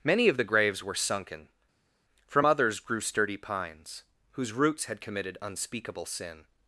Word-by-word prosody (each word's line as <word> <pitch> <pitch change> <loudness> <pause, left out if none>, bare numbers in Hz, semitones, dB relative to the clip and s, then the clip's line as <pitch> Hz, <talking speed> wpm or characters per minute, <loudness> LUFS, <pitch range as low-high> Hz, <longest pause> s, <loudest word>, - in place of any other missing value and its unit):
Many 230 +4 +5
of - - +5
the - - +2
graves 105 -2 +4
were - - -7
sunken, 80 -6 -2 0.8
from 145 +1 +4
others 110 -10 +4
grew 115 -2 -4
sturdy 100 -1 0
pines, 90 -6 -7 0.3
whose 125 -5 -5
roots 150 +5 +2
had 110 -2 -8
committed 100 -3 -6
unspeakable 105 +3 -6
sin. 80 -2 -8
105 Hz, 155 wpm, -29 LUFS, 95-115 Hz, 0.8 s, Many